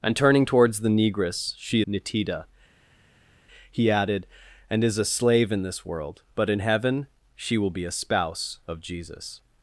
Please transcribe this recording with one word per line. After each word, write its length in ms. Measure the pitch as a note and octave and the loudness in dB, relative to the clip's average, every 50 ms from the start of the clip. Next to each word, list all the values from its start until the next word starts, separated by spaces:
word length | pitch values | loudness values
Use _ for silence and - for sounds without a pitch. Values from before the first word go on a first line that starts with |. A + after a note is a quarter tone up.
| - | -2
And 120 | A2 A2+ | -2 0
turning 300 | - C#3 C#3 C#3 C#3 C3+ | 4 4 6 6 6 4
towards 360 | - C3 B2 A#2+ A#2 G#2+ G#2 | 4 6 6 6 6 4 0
the 300 | A2 A2 G#2+ G#2+ A2 A2 | 0 2 4 4 4 2
negress 420 | F#2+ G2+ F#2+ F2 F2 - - - - - | 2 0 -2 -2 -4 -6 -8 -10 -10 -12
"She 220 | - - - A2+ - | -6 0 0 0 0
Nitida," 580 | G3+ G2+ F#3+ _ - - G#3+ G3+ - - D#3 - - _ _ _ _ _ _ _ _ _ _ _ _ _ _ _ _ _ _ _ _ - - - _ | 0 -2 -6 _ -4 -4 -2 -2 -2 -4 -8 -10 -14 _ _ _ _ _ _ _ _ _ _ _ _ _ _ _ _ _ _ _ _ -20 -20 -20 _
he 180 | - - A#2 A2 | -2 0 2 2
added, 380 | G#2+ G#2 G2+ G2 G#2 G2 - _ - - - - - - - _ | 2 2 0 0 -2 -4 -4 _ -20 -20 -20 -20 -20 -20 -8 _
"and 140 | G#2+ A2 | 0 2
is 160 | A#2 A#2 G2+ A2 | 2 2 2 0
a 60 | G2+ | -2
slave 480 | - - - B2 A#2+ A#2+ A#2 A#2 G2 | -2 -2 0 2 4 4 4 4 2
in 100 | A2 G2 | 0 -4
this 240 | F#2+ F#2 F2+ - - | -4 -6 -8 -10 -10
world, 360 | F2+ E2+ D#2+ D2+ D2 - - _ _ _ | -8 -8 -8 -8 -10 -12 -16 _ _ _
but 160 | - G#2+ G2 | -2 0 0
in 80 | G#2 G2+ | 0 0
heaven 480 | F#2+ A2+ A2 A2 A#2 B2+ C3 C#3 C#3+ _ _ _ _ _ _ | 2 0 0 2 2 0 -2 -2 -4 _ _ _ _ _ _
she 200 | - - - A#2+ | -14 -6 -2 -2
will 140 | G#2+ G2+ G2 | 0 0 -2
be 140 | E2+ F#2 F2 | -2 -4 -8
a 80 | F2 | -6
spouse 640 | - - - _ A2+ F#2+ F2 D#2+ E2 - - - - - _ | -8 -10 -4 _ 0 0 0 -2 -6 -8 -10 -12 -12 -14 _
of 140 | - E2+ E2 | -12 -12 -10
Jesus." 600 | - - F2+ F2 E2 D#2+ - - - - - - _ _ _ _ | -10 -10 -10 -10 -10 -12 -16 -16 -16 -16 -18 -20 _ _ _ _